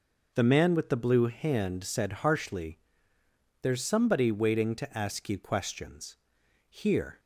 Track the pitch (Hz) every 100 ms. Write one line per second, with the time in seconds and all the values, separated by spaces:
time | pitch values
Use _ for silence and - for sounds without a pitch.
0 | _ _ _ - 120 139 175 165 151 127
1 | 120 123 117 117 160 123 95 92 92 -
2 | 101 98 156 156 - 90 80 78 _ _
3 | _ _ _ _ _ _ 135 127 - 214
4 | 240 165 120 104 110 110 110 113 139 113
5 | 101 - - 98 - 98 - - 73 76
6 | - - _ _ _ _ _ - 214 147
7 | 65 -